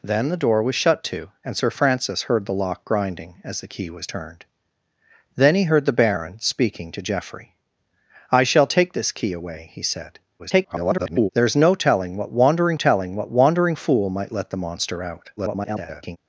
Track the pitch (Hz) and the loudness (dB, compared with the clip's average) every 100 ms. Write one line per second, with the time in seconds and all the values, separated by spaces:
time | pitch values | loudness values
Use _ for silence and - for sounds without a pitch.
0 | 98 104 131 170 131 110 117 131 170 156 | -2 -2 0 0 2 2 0 0 0 0
1 | - 87 82 _ 131 - 123 - 143 127 | -4 -8 -10 _ -8 -2 -2 2 0 0
2 | - 92 - 117 101 98 95 90 - 107 | -2 -6 0 0 0 -2 -2 -4 -2 -2
3 | 98 87 87 87 - 98 101 - 87 85 | -2 -6 -12 -14 -12 -10 -10 -10 -10 -10
4 | - 92 80 85 - _ _ _ _ _ | -10 -10 -10 -14 -20 _ _ _ _ _
5 | _ _ _ - 139 185 175 156 139 123 | _ _ _ 4 4 6 4 4 4 4
6 | 113 90 82 107 - - 113 - 82 85 | 4 2 -6 -6 -6 0 -2 -2 -10 -8
7 | 90 95 - - - _ _ _ _ _ | -4 -4 -6 -16 -18 _ _ _ _ _
8 | _ - _ 127 131 160 139 - 180 - | _ -20 _ 4 6 4 4 4 2 -2
9 | 107 - 107 87 87 80 82 - - 87 | -6 -4 -4 -4 -8 -12 -14 -10 -8 -8
10 | 76 - _ _ 85 185 190 - 175 185 | -10 -18 _ _ -2 -2 -2 -4 -2 -2
11 | - - 98 - 120 143 160 190 151 104 | -2 0 2 2 2 4 4 4 2 2
12 | 90 95 101 117 131 165 175 160 151 104 | -2 -6 -6 2 4 4 0 2 2 2
13 | 92 98 - 120 139 170 175 160 - 123 | 0 -6 -2 4 4 4 0 -2 2 2
14 | 98 95 101 107 95 95 87 85 - 87 | 2 -2 -4 -6 -6 -6 -6 -6 -6 -6
15 | 90 85 - - 98 95 104 104 82 76 | -8 -10 -16 -6 -6 -4 -6 -6 -8 -12
16 | 92 85 | -14 -14